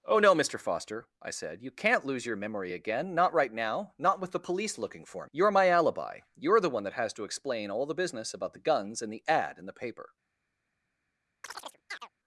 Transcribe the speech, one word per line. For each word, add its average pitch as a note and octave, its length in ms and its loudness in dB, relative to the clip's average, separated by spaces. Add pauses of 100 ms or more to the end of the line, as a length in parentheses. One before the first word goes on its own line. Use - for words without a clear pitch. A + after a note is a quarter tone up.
"Oh, A3 140 4
no, G#3 160 8
Mister D3+ 240 2
Foster," G#2 520 -4 (120)
I - 80 -10
said. F2 320 -10
"You B2+ 80 -12
can't A3 340 2
lose C3 220 -4
your A#2 100 -2
memory G2+ 380 -6
again A2+ 420 -4
not E3+ 200 4
right C#3 180 4
now, A2+ 460 -4
not F#3 200 2
with F#3 140 -6
the F3+ 80 -2
police G3+ 380 -4
looking G2+ 260 -8
for. E3+ 280 -12
You're G3 220 2
my G3 160 6
alibi; A2+ 520 2 (140)
you're G3 240 4
the F3+ 100 2
one A2+ 140 -2
that F#2+ 120 -6
has A2+ 180 -2
to G#2 120 -8
explain G#2+ 460 -6
all A#2+ 160 -2
the D#3 80 -6
business - 380 -4
about F#2 200 -6
the - 60 -20
guns A2+ 420 0
and A2 120 -6
the A2 160 -12
ad A#2 280 0
in F2 80 -16
the F#2+ 80 -12
paper. - 380 -12 (2250)